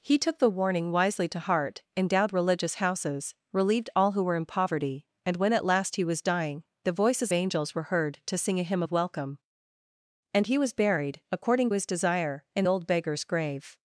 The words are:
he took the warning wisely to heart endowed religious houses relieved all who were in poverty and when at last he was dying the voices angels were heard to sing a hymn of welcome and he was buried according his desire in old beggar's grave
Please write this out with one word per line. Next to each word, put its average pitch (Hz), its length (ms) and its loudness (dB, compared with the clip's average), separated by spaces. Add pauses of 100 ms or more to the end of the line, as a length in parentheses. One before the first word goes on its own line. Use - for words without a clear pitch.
he 285 140 4
took 320 220 -2
the 247 100 6
warning 185 420 0
wisely 180 360 2
to 170 120 -6
heart 160 440 -2 (120)
endowed 190 380 2
religious 180 420 0
houses 165 600 -4 (180)
relieved 208 420 2
all 196 180 4
who 196 100 0
were 180 120 2
in 165 120 -2
poverty 143 580 -2 (220)
and 180 100 -2
when 196 160 2
at 226 100 2
last 185 320 0
he 190 80 0
was 165 200 -2
dying 160 400 -2 (200)
the 180 80 0
voices 220 420 0
angels 175 420 -2
were 160 160 -6
heard 156 360 -2
to 190 100 -4
sing 185 200 -2
a 180 80 -2
hymn 175 180 -2
of 165 100 -2
welcome 156 480 -4 (920)
and 202 140 2
he 262 140 0
was 269 160 0
buried 160 560 0
according 240 420 0
his 196 120 -2
desire 175 580 -2 (120)
in 190 120 2
old 185 180 0
beggar's 165 380 -2
grave 151 560 -4 (160)